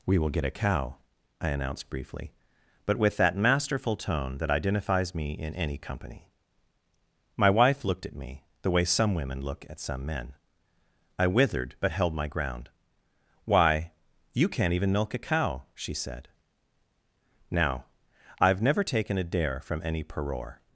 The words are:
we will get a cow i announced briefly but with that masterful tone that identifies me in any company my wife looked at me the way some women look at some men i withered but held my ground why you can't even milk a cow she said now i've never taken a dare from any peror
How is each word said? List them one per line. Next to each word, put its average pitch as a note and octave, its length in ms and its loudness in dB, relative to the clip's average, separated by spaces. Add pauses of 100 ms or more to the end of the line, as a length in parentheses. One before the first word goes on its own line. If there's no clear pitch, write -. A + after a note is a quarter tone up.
we F#2+ 120 4
will D#2 120 2
get C#2+ 160 -2
a C#2 60 -2
cow D2+ 460 -2 (420)
i D#2+ 100 -2
announced C#2 400 -4
briefly C#2 420 -8 (560)
but G#2 100 0
with G#2 200 2
that F2 200 4
masterful B2 580 0
tone C#2 440 -4
that D2+ 120 0
identifies F#2 640 0
me D2+ 180 -4
in D#2 220 -6
any D2 220 -4
company - 540 -12 (1040)
my G#2 120 6
wife B2 360 4
looked F#2 200 -2
at - 100 -8
me C2 280 -10 (200)
the F#2+ 80 2
way F2 120 4
some G#2+ 300 2
women C2+ 280 -2
look C#2 280 -6
at - 100 -14
some C2+ 260 -6
men C2 280 -6 (840)
i F#2 100 2
withered F#2 520 2
but F#2+ 120 0
held E2+ 220 0
my D2+ 140 -4
ground C2 420 -6 (760)
why E2 460 4 (420)
you D3 160 2
can't F2 240 2
even F#2+ 180 2
milk G#2 220 0
a B2 60 -6
cow G#2 440 -2 (100)
she - 200 -8
said - 360 -8 (1200)
now D2 360 0 (540)
i've G2 220 6
never C#3 220 2
taken G#2+ 340 0
a F#2 60 0
dare D#2+ 360 0
from D#2+ 240 -6
any D#2+ 200 -2
peror C2 580 -6 (140)